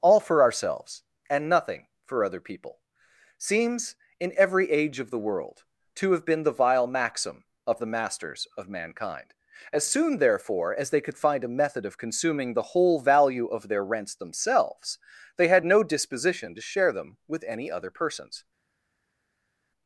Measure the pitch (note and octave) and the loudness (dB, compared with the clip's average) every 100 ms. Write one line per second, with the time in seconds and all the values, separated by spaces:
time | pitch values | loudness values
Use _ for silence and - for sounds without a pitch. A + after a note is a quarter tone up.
0 | E3+ G#3 - D#3+ B2 - F2+ C2 - - | 8 6 6 4 6 4 -4 -4 -10 -20
1 | _ _ _ C#3+ D3+ E3+ - D#2+ _ _ | _ _ _ -4 2 0 0 -10 _ _
2 | - B2+ G2 F2 - F2+ - - _ _ | -6 -2 -2 -4 -12 -14 -14 -20 _ _
3 | _ _ _ _ - G#3 A#3 A#3+ - - | _ _ _ _ -2 0 0 -4 -10 -14
4 | _ _ F3+ F#3 F#3+ F#3 F#3+ D3+ D3+ C3+ | _ _ -4 2 4 4 2 2 0 -4
5 | A2+ A#2+ G#2 F#2+ B1+ - _ _ _ - | -6 -4 -4 -4 -6 -16 _ _ _ -4
6 | F#3+ F3 E3 D#3+ D3+ B2+ B2+ B2+ B2 C3 | 0 0 0 0 0 2 4 4 2 -2
7 | A#2 - - B1+ _ _ - A#2 A2+ A2+ | -4 -4 -8 -10 _ _ -4 -2 -2 -4
8 | G#2+ - E2 - - - F#2+ F#2+ E2 - | -4 -6 -10 -10 -12 -12 -12 -12 -12 -10
9 | G#2 C#2+ - _ _ - - D3 - C4+ | -10 -10 -16 _ _ -20 -6 -4 -2 0
10 | E4 A#3+ C3 G2+ - F#2 E2+ G#2 C#3+ D3 | 0 2 2 2 -2 -2 -2 -4 -2 -2
11 | D3 - D3+ C#3+ A#2+ B2 C#3+ B2+ G2 - | -4 -2 0 0 -4 -2 -2 -2 -10 -10
12 | A2+ G#2 E3 D3 B2+ A#2 - F3+ F3+ D#3+ | -8 -2 -2 -2 -2 -4 -2 2 2 4
13 | B2+ C#3+ C#3 B2+ A#2 A2+ G2+ G#2 G2 A2 | 4 6 6 2 -4 -6 -4 -4 -2 -6
14 | G2+ - F2+ - G#3+ B3 - - - - | -6 -12 -12 -6 0 2 0 -6 -14 -14
15 | _ - - - F3 F#3 E3+ G#3 G#3 D3+ | _ -20 -16 0 4 4 6 4 4 -2
16 | - B2+ E3 - F2+ E2+ - G3+ F#3 F#2+ | -2 -2 -2 -2 -10 -12 -8 0 0 0
17 | D2 G#2 - D#3+ - A2+ C3 E2+ F2+ - | -10 -18 -10 -10 -8 -8 -8 -8 -10 -6
18 | D#3+ - B1+ - _ _ _ _ _ _ | -6 -6 -16 -20 _ _ _ _ _ _
19 | _ _ _ _ _ _ _ _ | _ _ _ _ _ _ _ _